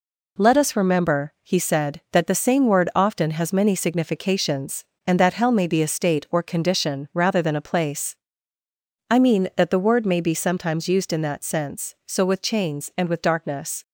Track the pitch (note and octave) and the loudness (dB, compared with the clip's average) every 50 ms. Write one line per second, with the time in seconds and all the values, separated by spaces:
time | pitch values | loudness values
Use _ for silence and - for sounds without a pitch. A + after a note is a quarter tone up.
0 | _ _ _ _ _ _ _ - G3 A3+ C4 D4 C#4+ - - G#3+ F#3+ F#3 F#3 F3+ | _ _ _ _ _ _ _ 4 4 6 6 6 2 2 0 0 2 2 2 2
1 | F3+ E3 D3 C#3+ C#3+ D3 _ _ _ - F#3+ F3+ - - F3 D#3 D3+ C#3+ D3 - | 2 2 0 -2 -2 -6 _ _ _ -2 -2 -2 0 0 0 0 0 -2 -6 -10
2 | _ _ - F3+ E3+ - F#3+ - - B3 B3+ C#4 C4+ A#3 G3+ F#3 F3 - - F3+ | _ _ 0 0 2 2 -2 0 2 2 2 4 4 4 4 4 2 2 2 0
3 | F#3+ G#3+ - - E3 D3+ D#3 D#3+ E3+ - - F#3+ G3+ G#3+ F#3+ - - F3+ D#3 E3 | 0 0 0 -2 -2 -2 -2 -4 -4 0 0 2 2 2 0 0 -2 -2 -2 -2
4 | D#3 - E3 - - G3 F#3+ G3 - - D3 C3+ C3+ - - - - _ _ _ | -4 -4 -6 -4 -2 -2 -2 -2 0 -2 -2 -4 -4 -8 -10 -12 -14 _ _ _
5 | _ - F3+ F3 F#3 F3+ - - A#3 B3+ B3 G#3 F3+ D#3+ E3+ D#3+ D#3 D3 - - | _ 0 2 4 4 2 2 0 0 2 2 2 2 2 0 0 0 -2 -2 -2
6 | - F3+ D#3+ C#3+ - _ - E3+ E3+ - - E3+ D#3+ F3 F#3 - - D#3+ C#3 C3+ | 0 0 0 0 -2 _ -4 -4 -2 -2 -4 -2 0 0 -2 0 -2 -4 -4 -6
7 | D3 - _ F3 F3 F#3+ G3 F3+ D#3+ F3 D3+ D3 - - - F3 D#3+ D3 C#3+ - | -10 -8 _ 0 0 2 2 0 0 0 -2 -2 -4 -2 -2 -2 -2 -2 -4 -6
8 | - - - _ _ _ _ _ _ _ _ _ _ _ _ _ _ _ _ _ | -8 -10 -10 _ _ _ _ _ _ _ _ _ _ _ _ _ _ _ _ _
9 | _ _ A3+ B3+ B3+ B3+ A3+ F#3+ F#3 - _ - F3+ - - F#3 F#3 G#3+ A#3 B3 | _ _ 4 4 6 4 4 2 2 0 _ 0 2 2 2 0 2 2 2 2
10 | A3 G3 F3+ F3 E3+ E3+ D#3+ - - F3+ F3 F3+ - E3+ D#3 E3 - - F3+ F#3+ | 2 0 0 0 0 -2 -2 0 -2 -2 -2 -2 -2 -4 -4 -2 0 0 0 0
11 | F3+ - F3 D#3 D#3 D3 C#3+ - - - - D#3+ D3 C#3 - - - - - _ | 0 -2 -4 -4 -2 -4 -6 -6 -6 -4 -4 -4 -4 -6 -8 -10 -12 -12 -14 _
12 | _ - - - F#3+ F#3 F#3+ F#3+ - - A3+ G#3+ F#3+ D#3+ C#3+ C#3+ - - _ - | _ -6 -2 -2 0 0 0 -2 -2 -4 -2 -2 -2 -2 -4 -6 -8 -8 _ -4
13 | F3+ E3 E3+ D#3+ - E3+ D#3+ D#3+ _ E3+ C#3+ C#3 D3+ - - - - _ | -2 -2 -2 -2 0 -2 -2 0 _ -6 -8 -8 -8 -10 -10 -10 -12 _